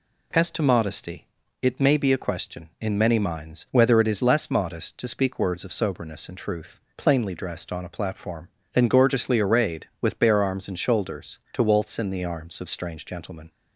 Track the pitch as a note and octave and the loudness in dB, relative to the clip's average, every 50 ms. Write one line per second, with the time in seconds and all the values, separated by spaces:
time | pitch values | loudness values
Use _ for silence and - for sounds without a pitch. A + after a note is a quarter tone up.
0 | _ _ _ _ _ _ - D#3+ E3+ - - - D3+ C3+ B2 A#2 G#2+ G2+ - - | _ _ _ _ _ _ 0 2 2 2 0 2 2 4 4 4 2 0 -2 -4
1 | - - E2+ E2+ _ _ _ _ _ _ _ _ - B2+ B2 - C3+ C#3 D3+ D3 | -6 -6 -12 -12 _ _ _ _ _ _ _ _ -2 -2 0 2 2 2 4 4
2 | C#3+ C3+ C3 B2+ - - F#2 F2+ - - - - D#2 D#2 _ _ A2+ A2 G2+ G2+ | 2 0 0 2 0 -4 -2 -2 -6 -8 -10 -14 -14 -16 _ _ -4 -2 2 2
3 | G#2+ A#2 A#2 A2 G#2 F2 E2 D#2+ D#2 D#2+ D#2+ - - _ - B2+ A#2 A2+ A#2 A2+ | 2 4 4 2 2 0 -2 -4 -8 -10 -12 -12 -12 _ 4 4 6 6 6 4
4 | A2 A2 G#2+ - B2 B2 C#3 D#3 - - - A2 F#2 E2 - E2 - - - - | 4 2 0 2 2 2 2 2 0 0 0 -2 -2 -2 -6 -6 -6 -6 -6 -6
5 | - A#2+ - - C3+ B2+ - - G#2 F2+ F2+ E2+ - F#2+ - - A#2 G2+ F2+ - | -6 -6 -2 0 -2 -2 0 -2 -2 -2 -2 -4 -4 -6 -2 0 0 -2 -2 -6
6 | E2+ D#2+ D#2 - - - F2+ - - - F2+ E2+ D#2 - - _ _ _ _ - | -10 -10 -8 -8 -8 -10 -10 -10 -6 -6 -6 -6 -8 -14 -20 _ _ _ _ 0
7 | - D#3+ C#3 B2+ A2+ G2 F2+ - - F2 E2+ - - - F2+ F2+ F2+ F2 - - | 2 2 2 2 0 -2 -6 -6 -6 -8 -6 -6 -6 -6 -4 -6 -6 -8 -6 -4
8 | G#2 F#2+ - - - G2 E2+ D#2+ E2 - _ _ _ _ _ B2+ B2 A2+ B2+ C3 | -4 -4 -4 -8 -10 -10 -10 -10 -12 -16 _ _ _ _ _ 2 4 6 6 6
9 | C3 B2+ C3+ B2+ - - B2+ A2+ G#2 G2 A2 A#2+ A#2 F2+ E2 D#2+ - _ _ _ | 6 4 2 0 0 0 0 0 2 2 2 2 0 -2 -4 -8 -12 _ _ _
10 | - G#2+ - _ A#2+ A2+ G#2+ G#2 G2+ F#2+ F#2+ G2 - - F#2+ - - - A#2+ G#2+ | -2 -2 0 _ 4 4 4 4 2 0 -2 -4 -6 -6 -4 -2 0 0 0 0
11 | F#2+ F#2 D#2 D2 - - - _ _ _ - - A#2 G#2+ G#2 G#2+ G#2+ - - - | 0 -4 -8 -10 -10 -14 -16 _ _ _ -2 0 2 4 4 2 2 -2 -4 -4
12 | A2 G2 F#2+ F#2 F2+ F2 E2+ D#2+ D#2 F2 - - F#2 - - - F2+ F2 E2 D#2 | -4 -4 -2 -4 -4 -4 -4 -6 -8 -12 -10 -6 -4 -4 -2 -2 -4 -6 -6 -8
13 | - - F#2 F2 - - F2 D#2 D#2 E2 _ _ _ _ _ | -8 -8 -8 -8 -8 -10 -12 -14 -14 -16 _ _ _ _ _